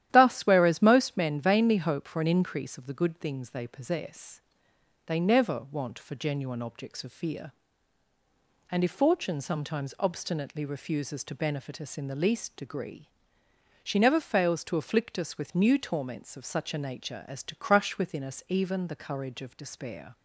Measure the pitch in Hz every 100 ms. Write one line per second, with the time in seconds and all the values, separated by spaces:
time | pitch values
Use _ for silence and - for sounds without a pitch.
0 | _ 254 254 - - 185 175 165 214 254
1 | - - 160 147 175 208 226 214 160 143
2 | - 160 160 180 180 151 131 - 127 131
3 | 170 165 156 135 123 131 120 - 123 170
4 | - - - - _ _ _ _ _ _
5 | - 165 180 247 233 127 135 147 127 -
6 | - 135 151 143 131 120 117 - 131 -
7 | 127 - 165 - - _ _ _ _ _
8 | _ _ _ _ _ _ _ 180 175 -
9 | 285 349 - 147 - 151 143 151 139 -
10 | 190 - - 160 139 151 143 139 - 151
11 | 143 143 - 143 156 143 - - 151 -
12 | 139 135 180 233 - - 139 143 107 98
13 | 147 _ _ _ _ _ _ _ - 196
14 | 233 311 - 196 175 170 - 165 - 220
15 | - - 165 - 143 175 214 269 - 160
16 | 127 120 - 139 - 170 - 151 139 127
17 | - 110 - 135 - - - 202 - -
18 | 180 151 135 - _ 185 185 190 175 -
19 | - 139 135 120 131 - 139 - 131 85
20 | 71 -